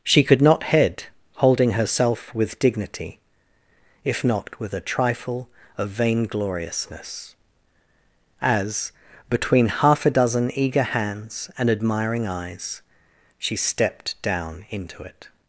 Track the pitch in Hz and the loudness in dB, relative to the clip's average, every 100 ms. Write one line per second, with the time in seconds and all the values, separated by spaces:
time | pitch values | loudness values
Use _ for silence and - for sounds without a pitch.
0 | - - 135 131 147 160 - 156 104 - | 6 4 6 6 8 6 4 4 4 0
1 | - _ _ - 131 127 123 104 107 - | -16 _ _ 2 4 6 2 2 -2 2
2 | 120 117 - 113 107 - 131 110 98 - | 0 0 -6 -2 -2 2 2 2 -8 -10
3 | 82 - _ _ _ _ _ _ _ _ | -12 -12 _ _ _ _ _ _ _ _
4 | 139 120 127 107 - - 107 95 - - | -4 0 0 0 -4 -10 -6 -6 -4 0
5 | 123 120 - 123 123 - - - 104 101 | 0 -2 -6 -8 -10 -20 -16 -8 -6 0
6 | 117 113 110 107 101 90 82 - - 82 | 0 2 0 -2 -4 -4 -6 -8 -10 -12
7 | - - - _ _ _ _ _ _ _ | -14 -16 -16 _ _ _ _ _ _ _
8 | _ _ _ _ 131 110 101 104 - _ | _ _ _ _ 0 0 -2 -6 -10 _
9 | _ - - 120 - 131 110 - 147 147 | _ -20 -4 -4 2 4 4 2 4 4
10 | 147 127 123 120 123 135 135 139 117 123 | 2 2 2 0 -2 -2 0 0 -2 -2
11 | 104 101 107 - - - 120 104 110 107 | -4 -6 -12 -12 -14 -2 0 2 0 0
12 | 110 117 107 90 90 92 - - _ _ | -2 -2 -4 -4 -6 -10 -12 -14 _ _
13 | _ _ _ _ - 107 - - 107 - | _ _ _ _ -6 -4 -4 0 -2 -2
14 | - - 107 90 82 80 95 104 87 - | -12 -6 -4 -4 -4 -10 -10 -10 -10 -12
15 | 80 _ - _ | -16 _ -20 _